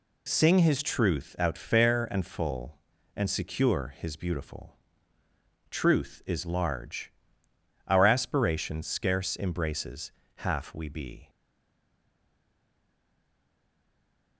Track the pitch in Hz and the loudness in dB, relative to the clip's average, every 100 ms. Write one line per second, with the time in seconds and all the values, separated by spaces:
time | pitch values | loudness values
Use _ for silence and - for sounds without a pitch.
0 | _ _ - - 160 185 165 139 - - | _ _ -6 4 6 6 6 2 -2 2
1 | 107 76 - - 87 80 - 113 117 120 | 2 2 -4 -2 -2 -2 0 4 4 2
2 | 117 98 87 - 80 65 62 - _ _ | -2 -4 -4 -4 -2 -2 -8 -14 _ _
3 | _ - 101 - 90 - 135 82 65 - | _ -6 -4 -4 -6 0 2 2 -2 -8
4 | 80 - 87 76 - - - _ _ _ | -8 -6 -4 -4 -6 -16 -16 _ _ _
5 | _ _ _ _ _ _ _ - 170 120 | _ _ _ _ _ _ _ 0 2 2
6 | 69 - - 82 85 87 85 64 62 - | 0 -10 -6 -4 -2 -2 0 -2 -8 -12
7 | - _ _ _ _ _ _ _ - 92 | -12 _ _ _ _ _ _ _ 2 6
8 | 101 127 - 143 104 80 - 78 - - | 6 4 0 0 2 0 -2 -6 -6 -4
9 | 101 92 95 - 95 87 80 76 64 65 | 0 0 -2 -4 -4 -2 -2 -4 -8 -10
10 | - _ _ - 95 73 - 87 76 78 | -14 _ _ -8 -4 -4 -4 -8 -8 -8
11 | 64 55 - _ _ _ _ _ _ _ | -10 -12 -20 _ _ _ _ _ _ _
12 | _ _ _ _ _ _ _ _ _ _ | _ _ _ _ _ _ _ _ _ _
13 | _ _ _ _ _ _ _ _ _ _ | _ _ _ _ _ _ _ _ _ _
14 | _ _ _ | _ _ _